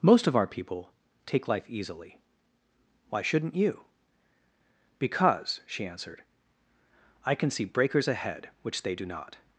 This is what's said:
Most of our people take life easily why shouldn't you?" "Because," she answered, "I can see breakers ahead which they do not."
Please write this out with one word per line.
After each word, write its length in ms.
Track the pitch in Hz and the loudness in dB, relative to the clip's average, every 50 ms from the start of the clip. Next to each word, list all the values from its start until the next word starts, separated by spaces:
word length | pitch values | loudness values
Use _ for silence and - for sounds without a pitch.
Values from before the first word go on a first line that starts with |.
Most 240 | - 180 233 226 - | 10 10 8 8 8
of 100 | 160 131 | 4 4
our 120 | 117 98 | 4 2
people 440 | - - 92 90 - 92 90 92 - _ _ _ _ _ _ _ | 2 -4 -10 -8 -8 -8 -10 -10 -14 _ _ _ _ _ _ _
take 220 | - - 131 - | -2 -2 -2 0
life 180 | - 110 98 - | 0 -4 -4 -4
easily 500 | - 117 104 95 - 87 80 82 - - _ _ _ _ _ _ _ _ _ _ _ _ _ _ _ _ _ _ _ | -8 -8 -8 -8 -8 -10 -14 -16 -18 -20 _ _ _ _ _ _ _ _ _ _ _ _ _ _ _ _ _ _ _
why 100 | - 104 | -6 -4
shouldn't 340 | 113 - - 156 156 165 156 | -2 0 0 0 0 0 0
you?" 280 | 180 208 185 - - - _ _ _ _ _ _ _ _ _ _ _ _ _ _ _ _ _ _ _ _ _ _ | 0 0 0 0 -4 -16 _ _ _ _ _ _ _ _ _ _ _ _ _ _ _ _ _ _ _ _ _ _
"Because," 640 | _ 139 120 - - 185 170 101 82 - - - - - | _ -4 -2 0 4 4 4 4 2 -4 -8 -10 -10 -10
she 180 | - - - 107 | -12 -10 -8 -8
answered, 380 | 90 87 87 - 82 - - - _ _ _ _ _ _ _ _ _ _ _ _ _ _ _ _ _ _ _ - | -8 -8 -12 -14 -14 -16 -18 -20 _ _ _ _ _ _ _ _ _ _ _ _ _ _ _ _ _ _ _ -2
"I 100 | - 143 | -2 0
can 160 | - - 143 | 0 0 -2
see 140 | - - 107 | -2 -4 -6
breakers 420 | 95 - 127 131 139 - 147 131 | -2 0 0 0 2 2 0 0
ahead 420 | 143 123 101 - 104 80 - - - _ _ | 0 -4 -4 -4 -8 -8 -8 -14 -20 _ _
which 220 | _ 117 - - - | _ -8 -8 -6 -4
they 100 | 101 90 | -6 -6
do 100 | 87 98 | -4 -6
not." 340 | 90 87 78 71 - - - _ _ _ | -8 -8 -10 -12 -14 -18 -20 _ _ _